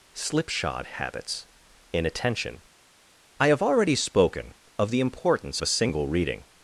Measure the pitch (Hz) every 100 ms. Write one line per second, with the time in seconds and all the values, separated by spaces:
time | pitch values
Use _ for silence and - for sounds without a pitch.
0 | _ - - 151 160 - 80 64 - -
1 | 64 - - - - _ _ - - 85
2 | 82 - 123 110 - 58 - _ _ _
3 | _ _ _ - 147 147 220 269 190 131
4 | - - 87 - 58 - _ - 107 123
5 | 131 - 180 143 69 - - - 113 76
6 | 71 85 76 53 - _